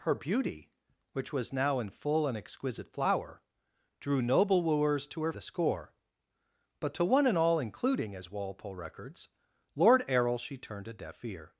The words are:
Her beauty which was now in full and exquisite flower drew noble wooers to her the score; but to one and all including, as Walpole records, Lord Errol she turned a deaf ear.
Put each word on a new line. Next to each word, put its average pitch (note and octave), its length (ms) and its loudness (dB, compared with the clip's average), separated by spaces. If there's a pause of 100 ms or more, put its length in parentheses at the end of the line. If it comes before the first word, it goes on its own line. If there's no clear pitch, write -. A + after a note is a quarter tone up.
Her D3+ 140 2
beauty F3 560 -4 (420)
which C3+ 180 -6
was B2+ 220 -4
now C3+ 240 2
in G#2+ 140 -4
full D3+ 360 0
and B2 80 -2
exquisite A2 560 -6
flower D3 520 -2 (560)
drew C#3+ 200 2
noble F3 440 4
wooers D3 440 2
to - 140 -8
her D#3 100 -2
the - 80 -10
score; A2+ 540 -2 (880)
but C#3+ 140 -2
to F3 100 2
one C4+ 200 4
and G3+ 120 2
all E3 200 4
including, C3+ 560 -2
as F2 160 -10
Walpole G2 460 -6
records, G2 540 -10 (440)
Lord A#3 340 6
Errol B2 320 2
she - 180 -8
turned G2+ 300 -10
a A2 60 -10
deaf F2+ 300 -12
ear. F2 360 -8